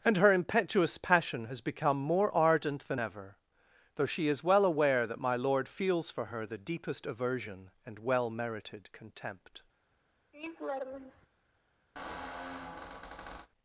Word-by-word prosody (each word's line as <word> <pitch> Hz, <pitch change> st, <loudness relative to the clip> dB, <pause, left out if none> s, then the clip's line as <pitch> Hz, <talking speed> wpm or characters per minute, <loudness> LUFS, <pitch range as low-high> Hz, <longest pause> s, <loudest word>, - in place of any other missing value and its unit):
"And 230 Hz, -4 st, +4 dB
her 200 Hz, +2 st, +8 dB
impetuous 185 Hz, -2 st, +2 dB
passion 160 Hz, -9 st, +2 dB
has 125 Hz, +1 st, -10 dB
become 140 Hz, +3 st, 0 dB
more 170 Hz, +9 st, +1 dB
ardent 160 Hz, -3 st, +3 dB
than 120 Hz, -, -3 dB
ever, 100 Hz, -3 st, -7 dB, 0.6 s
though -, -, +1 dB
she 150 Hz, -, -1 dB
is 145 Hz, +1 st, -1 dB
well 195 Hz, +2 st, +6 dB
aware 145 Hz, -8 st, +3 dB
that 115 Hz, -, -8 dB
my 125 Hz, -1 st, 0 dB
lord 135 Hz, +1 st, 0 dB
feels 180 Hz, -4 st, -1 dB
for 120 Hz, -, -6 dB
her 110 Hz, -1 st, -7 dB
the 110 Hz, -1 st, -9 dB
deepest 155 Hz, +5 st, -7 dB
aversion 105 Hz, -7 st, -5 dB
and 110 Hz, -4 st, -14 dB
well 125 Hz, 0 st, 0 dB
merited 110 Hz, -3 st, -8 dB
contempt. 110 Hz, -1 st, -14 dB
135 Hz, 125 wpm, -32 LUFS, 115-165 Hz, 0.6 s, her